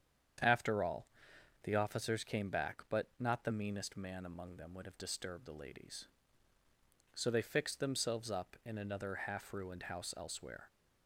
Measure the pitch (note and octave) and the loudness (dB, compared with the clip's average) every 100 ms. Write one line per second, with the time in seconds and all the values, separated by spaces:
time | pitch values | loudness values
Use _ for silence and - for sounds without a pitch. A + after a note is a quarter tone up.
0 | _ _ _ - A#2 A#2+ - G#2 F2 - | _ _ _ 4 6 6 6 4 2 0
1 | - - - - - - - G#2 G#2 A2 | -8 -20 -20 -20 -20 -8 4 4 4 0
2 | - A2+ - G#2+ G2 E2+ D2 - - G#2+ | 2 2 2 0 2 2 0 -4 0 0
3 | - _ A#2+ A#2+ - A2 G#2 G2+ - - | 0 _ 0 2 0 0 0 -2 -4 -6
4 | F#2 F#2+ F2+ F2 F2+ F2 E2 F#2 F#2 - | -6 -6 -6 -8 -10 -10 -10 -8 -10 -8
5 | F#2 - F#2+ F2 - D2+ C#2+ - - - | -6 -4 -4 -6 -8 -10 -10 -12 -12 -12
6 | - _ _ _ _ _ _ _ _ _ | -14 _ _ _ _ _ _ _ _ _
7 | _ - B2 A#2 - D3 - - C#3 B2+ | _ 0 4 4 6 2 2 -2 0 2
8 | - A#2 A2+ F#2+ F2+ - A#2+ G#2+ G2+ G2+ | 2 0 0 -2 -2 -10 -6 -4 -2 -2
9 | G2 F#2+ - G2+ - G2+ F#2 F2+ - F2+ | -2 -2 -2 -4 -4 -6 -4 -6 -6 -4
10 | E2+ - E2 - C#2 A1+ - _ _ _ | -4 -6 -6 -6 -8 -10 -12 _ _ _